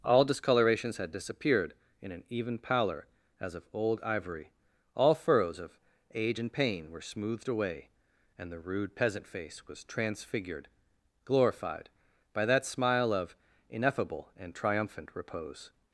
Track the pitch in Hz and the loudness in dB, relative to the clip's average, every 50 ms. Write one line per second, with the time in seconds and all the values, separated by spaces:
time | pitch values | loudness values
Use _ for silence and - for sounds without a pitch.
0 | - 117 123 127 139 135 135 - - - 127 120 117 113 113 107 - 120 104 - | 4 6 6 6 6 4 2 0 2 4 6 6 8 6 4 2 0 -6 -4 -4
1 | 95 82 85 95 - - - _ - 151 131 104 85 76 - _ _ _ _ _ | -6 -6 -6 -8 -8 -10 -12 _ 2 4 4 4 2 -2 -8 _ _ _ _ _
2 | - 101 87 85 - _ 120 117 113 120 120 113 - - 127 123 113 95 80 71 | -12 -12 -12 -12 -12 _ -6 -6 -4 -4 -6 -8 -2 0 2 2 2 0 -2 -6
3 | - _ _ _ _ _ _ _ - 90 85 87 - _ - 107 110 110 113 107 | -10 _ _ _ _ _ _ _ -10 -8 -8 -10 -14 _ -6 -2 0 0 0 0
4 | - 110 110 104 87 90 85 80 73 - _ _ _ _ _ _ _ _ _ - | -2 -2 -2 -2 -4 -6 -10 -10 -12 -16 _ _ _ _ _ _ _ _ _ 4
5 | 131 151 156 147 - - 151 117 92 85 80 85 87 78 _ _ _ _ _ _ | 6 6 6 4 4 4 4 4 4 2 -2 -8 -12 -14 _ _ _ _ _ _
6 | _ _ - 117 110 113 117 113 117 117 - - 139 120 101 85 78 78 82 80 | _ _ -6 -2 -2 -2 -2 -2 -4 -4 0 0 0 0 0 -4 -8 -12 -14 -14
7 | - - - 110 104 107 117 107 - 131 120 107 104 92 82 78 - _ _ _ | -14 -10 -8 -6 -4 -4 -4 -4 -4 -4 -2 0 0 -2 -2 -6 -12 _ _ _
8 | _ _ _ _ _ _ _ - 90 87 85 82 82 90 95 101 104 95 _ - | _ _ _ _ _ _ _ -14 -12 -12 -12 -10 -6 -4 -4 -4 -4 -4 _ 0
9 | 123 113 95 101 - - - 98 82 78 - - - - 76 - - - - - | 0 0 0 -4 -10 -10 -12 -12 -12 -12 -16 -18 -16 -16 -16 -16 -14 -8 -4 -2
10 | 113 107 107 - - - - 113 92 90 82 71 76 _ _ _ _ _ _ _ | -2 -2 -2 -6 -6 -6 -6 -6 -4 -6 -10 -10 -10 _ _ _ _ _ _ _
11 | _ _ _ _ _ - 131 135 127 110 - - - 87 78 - - - _ _ | _ _ _ _ _ 0 4 4 4 4 2 0 -6 -6 -6 -8 -12 -18 _ _
12 | _ _ _ _ _ _ _ 107 107 113 127 135 - - - 135 127 123 123 123 | _ _ _ _ _ _ _ 0 2 4 4 4 2 -2 -2 0 2 4 4 4
13 | 123 113 104 95 87 - - _ _ _ _ _ _ _ 117 113 120 139 - - | 4 2 2 0 0 -4 -8 _ _ _ _ _ _ _ -4 0 2 2 2 2
14 | 101 78 80 76 76 - _ - 95 87 85 - - 107 104 107 107 104 - - | -2 -2 -4 -10 -10 -14 _ -14 -14 -14 -8 -2 0 0 2 2 0 -2 -6 -14
15 | 78 - _ - - - - 85 80 73 69 - - - _ _ _ _ | -16 -12 _ -12 -10 -8 -8 -8 -8 -8 -12 -14 -18 -20 _ _ _ _